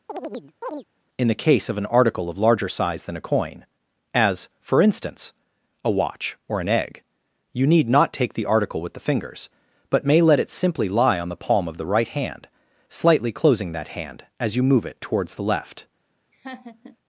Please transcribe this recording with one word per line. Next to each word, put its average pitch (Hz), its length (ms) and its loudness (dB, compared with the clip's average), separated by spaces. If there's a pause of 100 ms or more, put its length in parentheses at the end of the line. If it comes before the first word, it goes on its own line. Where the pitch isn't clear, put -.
(1160)
In 123 100 2
the 110 80 2
case 143 340 2
of 101 80 -4
an 101 80 -4
article 113 440 2
of 85 80 -10
larger 107 320 2
size 87 340 -4
than 85 140 -8
a - 40 -10
coin, - 440 -4 (480)
as, 104 340 2 (120)
for 139 220 2
instance, - 520 0 (500)
a 120 60 0
watch - 480 -4 (100)
or 101 120 -4
an 87 80 -4
egg, 101 340 -2 (500)
you 127 140 0
need 151 240 4
not 143 240 4
take 123 200 -2
the 113 120 -4
article 104 360 0
with 85 120 -8
the - 60 -14
fingers, 92 500 -4 (400)
but 135 160 0
may 151 160 4
let 156 180 6
it - 100 -2
simply 160 380 0
lie 104 320 2
on 87 80 -6
the 87 80 -6
palm 98 320 0
of 80 100 -10
the 82 80 -6
right 107 240 0
hand, 113 380 -8 (420)
slightly 143 420 2
closing 101 400 2
that 78 180 -8
hand 76 340 -12 (160)
as 110 160 -2
you 127 60 0
move 131 240 4
it - 160 -12
towards 98 320 -4
the 101 100 -8
left. - 420 -4 (1200)